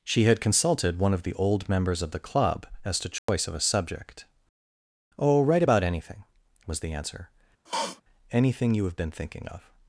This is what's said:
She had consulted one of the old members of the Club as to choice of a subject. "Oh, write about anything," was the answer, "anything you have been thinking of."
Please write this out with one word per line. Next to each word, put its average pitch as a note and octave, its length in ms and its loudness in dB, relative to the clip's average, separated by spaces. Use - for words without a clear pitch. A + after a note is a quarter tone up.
She - 200 2
had A2 180 6
consulted G#2 580 2
one G2 140 4
of F2+ 100 -2
the F2 100 -4
old G2 360 0
members F#2 320 0
of D#2+ 100 -4
the E2+ 80 -8
Club - 480 -2
as F#2+ 160 -4
to - 100 -6
choice - 380 -2
of E2 80 -10
a D#2 40 -8
subject. - 680 -4
"Oh, C#3+ 240 4
write D#3+ 220 4
about A#2 220 6
anything," F2 420 -4
was D#2 140 -6
the D#2+ 120 -6
answer, - 380 -8
"anything A#2+ 420 2
you G#2 120 0
have F2 100 -4
been D#2+ 160 -4
thinking - 360 -10
of." - 240 -16